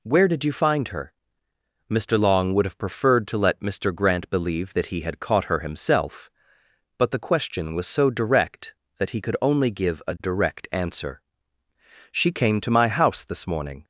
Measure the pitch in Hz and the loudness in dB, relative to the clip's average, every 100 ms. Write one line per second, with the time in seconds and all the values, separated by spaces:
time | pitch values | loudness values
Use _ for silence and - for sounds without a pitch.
0 | 110 156 190 160 147 - 156 151 120 85 | 2 4 4 2 -2 0 0 2 -2 -6
1 | 69 _ _ _ _ _ _ _ _ 110 | -10 _ _ _ _ _ _ _ _ -2
2 | - 110 104 95 92 95 95 - 98 - | 2 2 4 4 4 2 0 -4 -8 0
3 | 135 123 104 110 98 - 101 - 104 87 | 4 4 2 2 2 2 -6 -2 -4 2
4 | 98 90 - 95 87 82 95 90 - 87 | 2 2 -2 -2 0 -4 -2 -4 -2 -4
5 | 80 78 - 107 - 82 78 78 - 139 | -6 -8 0 0 2 -2 -2 -6 0 0
6 | 76 - - _ _ _ _ _ _ _ | 0 -10 -20 _ _ _ _ _ _ _
7 | 123 123 - 165 - - 80 82 90 - | 0 0 0 -2 0 -6 -4 -4 -2 0
8 | 139 117 110 127 82 - - _ _ _ | 0 0 2 2 2 -6 -18 _ _ _
9 | 95 110 117 - 135 147 127 98 90 80 | -4 -4 -4 -2 0 2 0 0 -2 -2
10 | - 85 95 92 85 - - 92 87 - | -8 -6 -4 0 0 -2 -8 -4 -4 -4
11 | 71 65 _ _ _ _ _ _ _ - | -8 -10 _ _ _ _ _ _ _ -20
12 | _ - 175 - 113 107 117 117 117 113 | _ -2 -2 2 2 2 2 2 2 4
13 | 147 - - 90 - 80 71 69 | 2 0 -6 -4 -2 -4 -4 -10